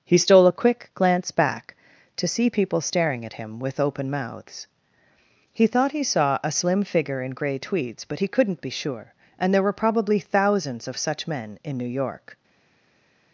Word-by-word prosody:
He 175 Hz, -, +6 dB
stole 180 Hz, +1 st, +9 dB
a 180 Hz, -, +5 dB
quick 240 Hz, +6 st, 0 dB
glance 180 Hz, -1 st, +2 dB
back, -, -, -1 dB, 0.4 s
to 180 Hz, -, -1 dB
see 230 Hz, +8 st, +2 dB
people 195 Hz, -6 st, 0 dB
staring 150 Hz, -8 st, -1 dB
at 110 Hz, -, -12 dB
him 110 Hz, 0 st, -11 dB
with 135 Hz, +2 st, -6 dB
open 140 Hz, -1 st, -1 dB
mouths. 140 Hz, -4 st, -8 dB, 0.9 s
He 225 Hz, -, +4 dB
thought 250 Hz, +5 st, +2 dB
he 300 Hz, -2 st, -3 dB
saw 140 Hz, -, +2 dB
a 150 Hz, -, -2 dB
slim 180 Hz, +6 st, +1 dB
figure 145 Hz, -8 st, -2 dB
in 130 Hz, +1 st, -6 dB
gray 140 Hz, +1 st, -4 dB
tweeds, 130 Hz, -, -5 dB
but 150 Hz, -, -8 dB
he 195 Hz, -, 0 dB
couldn't 195 Hz, -, 0 dB
be 135 Hz, -, -7 dB
sure 125 Hz, -3 st, -7 dB, 0.3 s
and 185 Hz, +1 st, +1 dB
there 195 Hz, 0 st, +4 dB
were 205 Hz, +1 st, +1 dB
probably 220 Hz, -1 st, +1 dB
thousands 195 Hz, -, 0 dB
of 130 Hz, -, -7 dB
such 155 Hz, +2 st, -3 dB
men 115 Hz, -11 st, -7 dB
in 145 Hz, -, -7 dB
New 125 Hz, -1 st, -5 dB
York. 130 Hz, 0 st, -6 dB
160 Hz, 185 wpm, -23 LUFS, 135-195 Hz, 0.9 s, stole